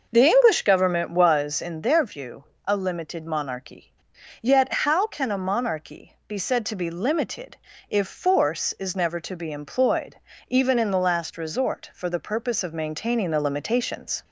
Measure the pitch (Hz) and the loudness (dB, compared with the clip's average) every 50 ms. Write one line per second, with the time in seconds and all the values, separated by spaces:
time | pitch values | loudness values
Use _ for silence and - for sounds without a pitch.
0 | _ _ - 233 262 302 403 539 508 466 339 - - - 196 185 185 185 175 170 | _ _ 4 6 6 8 8 8 8 8 6 6 4 4 4 4 4 2 2 0
1 | 170 - 175 180 175 170 156 147 147 147 147 - - 175 165 160 160 233 302 330 | -2 0 4 4 6 6 6 4 0 -2 -6 -6 -6 -6 -8 -4 0 2 2 2
2 | 269 196 - 143 135 123 123 135 - _ _ _ _ - 208 196 185 185 175 170 | 2 0 -6 -10 -10 -10 -10 -14 -18 _ _ _ _ -2 -2 0 0 -2 -2 -4
3 | 165 - - 165 160 165 156 151 147 139 127 127 _ - - - - _ _ _ | -8 -8 -8 -10 -6 -4 -4 -2 -2 -4 -6 -8 _ -16 -20 -20 -20 _ _ _
4 | _ _ _ - - - - - - 233 269 269 262 254 - - - 285 311 349 | _ _ _ -20 -20 -20 -20 -6 0 4 4 4 4 2 -2 -2 0 2 2 2
5 | 427 427 - - 277 233 202 190 185 185 196 233 254 220 160 156 _ - 147 - | 0 -2 -2 -4 -4 -2 -2 -2 -2 0 0 0 0 -2 -4 -6 _ -14 -18 -18
6 | - - _ _ _ _ 208 196 - - 254 240 214 - 220 180 180 165 165 175 | -18 -20 _ _ _ _ -6 -6 -2 0 -2 -2 -2 -4 -4 -4 -4 -4 -4 -2
7 | 196 262 320 339 240 - - - - - - _ _ - - - _ _ - 208 | -2 0 0 0 -2 -4 -6 -12 -12 -16 -18 _ _ -20 -20 -20 _ _ 0 0
8 | 196 - - - - 359 381 311 160 147 160 - - - - - 196 190 175 190 | 0 -2 -8 -2 0 2 4 4 2 2 0 -4 -6 -6 -6 -6 -8 -6 -2 -2
9 | 175 165 165 170 - - 190 160 170 156 147 147 147 - - - 262 240 180 143 | -2 -2 -2 -6 -6 -8 -8 -6 -6 -8 -6 -8 -10 -6 0 2 2 4 2 0
10 | - - - - _ _ - - - _ - 254 262 254 262 240 226 208 190 185 | -2 -6 -16 -20 _ _ -20 -20 -8 _ 0 0 2 2 2 2 2 2 0 2
11 | 185 180 175 170 165 - - - 165 156 160 233 269 214 - - - - _ - | 2 2 0 0 -4 -6 -8 -8 -8 -6 -2 -2 -2 -2 -2 -6 -10 -20 _ -6
12 | - 175 175 165 - - 214 226 226 247 226 - - 165 156 160 156 156 156 - | -6 -4 -4 -4 -4 -4 -6 -4 -2 -4 -4 -4 -4 -6 -4 -4 -4 -4 -6 -6
13 | - 233 240 233 202 165 156 151 147 143 139 147 147 - 226 247 240 - - - | -4 -2 -2 0 0 0 0 0 0 0 -2 -2 -2 0 -2 -2 0 -4 -8 -10
14 | - - - - _ _ | -8 -10 -10 -10 _ _